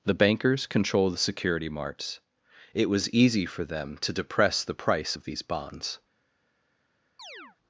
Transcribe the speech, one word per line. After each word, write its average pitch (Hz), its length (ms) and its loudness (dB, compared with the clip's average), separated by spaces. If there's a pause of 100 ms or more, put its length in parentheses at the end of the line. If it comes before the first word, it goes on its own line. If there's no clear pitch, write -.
The 98 120 2
bankers 113 500 4
control 98 460 2
the 87 60 -6
security 82 520 -2
marts. 73 520 -8 (520)
It 104 160 2
was 101 220 2
easy 113 340 4
for - 180 -8
them 76 380 -8
to - 100 -4
depress 95 520 0
the 85 100 -6
price 80 420 -2
of - 120 -12
these 76 180 -8
bonds. - 560 -8 (1700)